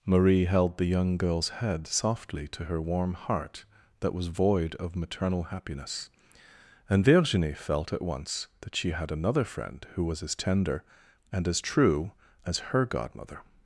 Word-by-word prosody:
Marie 95 -1 +6
held 90 -1 +3
the 90 - +2
young 90 0 +2
girl's 85 -3 +1
head 95 -9 -2
softly 110 -8 -1
to 85 +3 -9
her 85 -2 -3
warm 90 +2 -1
heart, 90 - -5 0.3
that - - -1
was 90 -1 -3
void 85 -1 +2
of 90 0 -8
maternal 90 +1 -2
happiness, 80 -7 -7 0.8
and 95 0 +5
Virginie 135 - +6
felt 75 +2 -3
at - - -2
once - - -4
that - - -13
she 90 - 0
had 80 -1 -5
another 80 +1 +1
friend - - -9
who 90 - -1
was 85 -2 -3
as - - -1
tender 95 0 0 0.5
and 90 -2 -2
as 85 - +2
true 80 +7 +3 0.3
as - - -3
her 130 0 +5
godmother. 125 - -7
90 Hz, 165 wpm, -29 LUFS, 85-95 Hz, 0.8 s, Marie